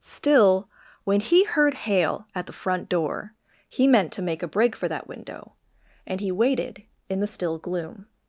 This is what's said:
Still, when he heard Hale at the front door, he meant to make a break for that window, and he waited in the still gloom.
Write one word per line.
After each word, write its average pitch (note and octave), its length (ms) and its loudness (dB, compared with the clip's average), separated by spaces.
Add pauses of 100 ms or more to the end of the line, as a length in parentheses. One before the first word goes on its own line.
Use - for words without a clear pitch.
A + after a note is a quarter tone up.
Still, G#3+ 640 4 (360)
when G3 160 2
he F4 240 4
heard D4 320 2
Hale F#3+ 600 0
at F3+ 120 -6
the - 60 -12
front F3+ 360 -4
door, - 460 -2 (340)
he - 180 2
meant A3 280 4
to F#3+ 80 -6
make E3+ 200 -2
a E3+ 60 -6
break A3+ 260 2
for - 140 -4
that D3+ 180 -6
window, - 460 -12 (540)
and F#3 140 -4
he F#3+ 120 -2
waited A#3 520 -2 (240)
in F#3+ 120 -2
the G3+ 60 0
still E3 320 -4
gloom. F3 480 -6 (220)